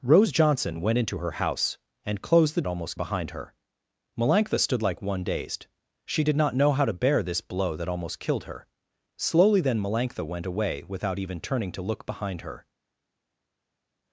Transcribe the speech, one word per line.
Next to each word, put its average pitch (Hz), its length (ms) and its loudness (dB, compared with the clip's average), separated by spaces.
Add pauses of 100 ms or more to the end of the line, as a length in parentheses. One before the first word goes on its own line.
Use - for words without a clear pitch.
Rose 165 280 6
Johnson 131 500 2
went 110 160 2
into 107 220 0
her 85 120 0
house - 460 -2 (260)
and 104 200 -4
closed 165 320 4
the 170 100 2
almost 87 320 -4
behind 87 380 -4
her. 71 240 -12 (600)
Melanctha 131 440 2
stood 117 220 0
like 95 200 -2
one 95 220 -2
dazed, 82 420 -4 (400)
she - 160 -2
did 147 140 2
not 147 180 2
know 143 180 4
how 135 140 2
to 104 80 0
bear 123 300 2
this 85 160 -4
blow 90 360 -2
that 85 120 -4
almost 87 320 -6
killed 131 240 -2
her. - 240 -12 (480)
Slowly 196 440 4
then 127 200 2
Melanctha 104 460 -2
went 87 200 -6
away 90 400 -2
without 95 320 -4
even 92 220 -4
turning 110 320 -4
to 92 100 -8
look 101 240 -4
behind 98 360 -6
her. 65 240 -12 (1500)